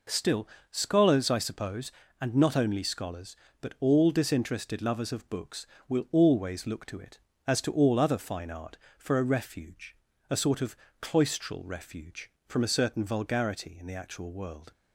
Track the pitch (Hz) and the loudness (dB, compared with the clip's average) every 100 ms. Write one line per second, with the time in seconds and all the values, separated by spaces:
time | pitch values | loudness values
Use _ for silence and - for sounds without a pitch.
0 | - - - 113 - - _ - - 202 | -6 -2 0 0 -2 -18 _ -8 2 6
1 | 202 139 123 120 - - 101 104 127 _ | 8 6 4 0 -2 -6 -6 -6 -10 _
2 | _ _ 123 123 156 147 113 98 95 - | _ _ 0 4 4 4 2 0 -4 -6
3 | 90 87 95 - _ _ - - 131 147 | -8 -10 -16 -20 _ _ -14 -2 4 6
4 | 165 160 147 139 117 113 - 104 110 117 | 6 4 2 0 0 -6 -6 -4 -4 -4
5 | 117 120 _ 95 - - - - _ 127 | -4 -8 _ -10 -8 -16 -16 -20 _ -4
6 | - 165 165 120 92 92 - 107 - 92 | 0 6 6 6 0 -6 -6 -8 -10 -14
7 | 95 - _ _ - - - - 139 120 | -16 -20 _ _ -2 -2 0 4 4 4
8 | 151 123 - 92 85 82 82 - _ _ | 2 0 -4 -8 -8 -10 -12 -18 _ _
9 | - 131 127 131 - - 80 - - _ | -2 0 2 -2 -4 -12 -14 -16 -20 _
10 | _ _ _ - 143 131 127 - _ _ | _ _ _ -2 0 0 -4 -8 _ _
11 | - 165 143 - - 90 92 90 - 82 | 0 2 2 -2 -8 -10 -10 -12 -10 -14
12 | 80 - - _ _ 127 120 - 120 - | -14 -18 -18 _ _ -2 0 0 0 0
13 | 101 110 104 120 113 95 87 85 87 92 | -2 -4 -2 -2 -2 -6 -12 -14 -12 -10
14 | 90 - 87 92 90 78 82 _ _ | -12 -12 -12 -10 -10 -12 -18 _ _